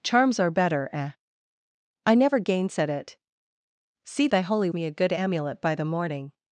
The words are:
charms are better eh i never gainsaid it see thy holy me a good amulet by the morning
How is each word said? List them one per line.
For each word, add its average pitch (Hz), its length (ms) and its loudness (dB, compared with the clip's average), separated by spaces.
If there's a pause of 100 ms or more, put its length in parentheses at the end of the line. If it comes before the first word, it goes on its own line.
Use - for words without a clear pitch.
charms 254 360 2
are 180 100 2
better 165 440 0
eh 147 180 -6 (960)
i 220 80 6
never 269 240 4
gainsaid 185 500 0
it 143 280 -8 (880)
see - 260 0
thy 190 120 2
holy 190 320 0
me 170 140 -4
a 156 40 -4
good 180 220 0
amulet 170 480 -2
by 160 140 0
the 156 100 -4
morning 156 480 -6 (200)